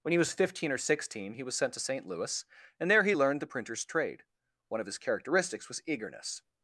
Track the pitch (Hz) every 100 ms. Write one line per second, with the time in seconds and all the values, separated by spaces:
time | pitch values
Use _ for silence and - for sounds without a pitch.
0 | 156 170 156 - 180 - 156 127 - 151
1 | - 110 98 117 127 - 139 - - 135
2 | 90 85 104 - - - - _ 170 214
3 | 196 170 139 143 - 135 107 113 - 160
4 | 120 62 _ _ _ _ _ 110 101 98
5 | - 107 - 180 185 104 - - - 139
6 | 98 58 - - _ _